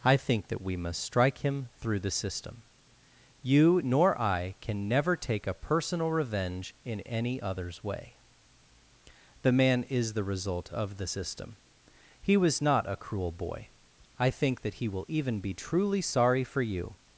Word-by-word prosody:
I 130 +2 +7
think 120 -8 -1
that - - -5
we 95 -1 -4
must 85 -1 -4
strike 125 +3 +3
him 140 -3 -2
through 110 -3 -1
the 100 +1 -3
system. - - -4 0.8
You, 155 +7 +7
nor 140 +7 +4
I, 95 -4 -1
can 100 -2 -4
never 145 +10 +3
take 115 -11 -4
a 95 - -1
personal 165 - -1
revenge 100 - -2
in 110 -5 -5
any 120 +4 -3
others 90 -3 -6
way. - - -7 1.3
The 130 - +5
man 130 -1 +5
is 120 -4 0
the 105 -1 -1
result 95 -2 -4
of 100 -3 -5
the 95 -2 -6
system. - - -6 0.6
He 200 +1 +5
was 170 -8 +4
not 140 -8 +3
a 100 - -3
cruel 95 -5 -5
boy. 85 - -8 0.5
I 125 +1 +4
think 130 -2 -1
that 105 - -5
he 115 - -3
will 95 -2 -6
even 135 -9 -1
be 95 0 -5
truly 190 - 0
sorry 125 -4 +4
for 130 +2 -2
you." 95 -7 -4
120 Hz, 170 wpm, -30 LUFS, 100-140 Hz, 1.3 s, I